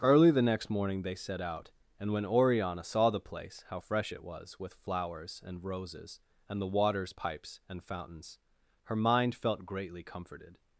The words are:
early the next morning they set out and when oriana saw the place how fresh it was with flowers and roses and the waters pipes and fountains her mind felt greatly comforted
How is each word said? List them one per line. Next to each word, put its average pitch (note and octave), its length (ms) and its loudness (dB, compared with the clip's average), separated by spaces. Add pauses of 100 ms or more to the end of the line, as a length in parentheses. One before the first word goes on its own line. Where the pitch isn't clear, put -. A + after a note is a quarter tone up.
early D3+ 280 8
the C3+ 100 4
next A#2 260 2
morning G2 360 0
they F#2 100 -4
set F#2 280 -6
out E2+ 280 -6 (300)
and G#2 120 -2
when G#2 140 0
oriana G#2 580 2
saw A2 280 4
the G#2 80 -2
place E2+ 500 -12
how F#2 100 -6
fresh G#2+ 360 -2
it - 100 -12
was E2+ 380 -14
with F#2 120 -8
flowers F2 720 -6
and F2+ 200 -10
roses F2+ 560 -8 (280)
and G2+ 140 -4
the F#2+ 60 -2
waters G2+ 440 2
pipes - 600 -10
and F#2 120 -10
fountains E2+ 560 -12 (460)
her A2+ 140 -6
mind A#2+ 380 2
felt G2 300 -4
greatly F2+ 380 -8
comforted E2+ 560 -14 (200)